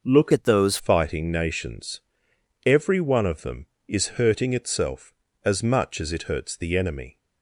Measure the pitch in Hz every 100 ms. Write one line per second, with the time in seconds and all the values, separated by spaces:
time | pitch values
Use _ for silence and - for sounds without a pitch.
0 | - 135 156 143 - 104 98 - - 90
1 | 78 80 82 82 82 - 65 53 - -
2 | _ _ _ _ _ _ 127 147 - 190
3 | 151 127 98 76 - 62 - _ - 101
4 | - - 117 - 127 123 - - 76 65
5 | - _ _ _ 104 95 110 127 82 -
6 | 80 85 - 71 - - 85 90 92 69
7 | 64 _ _ _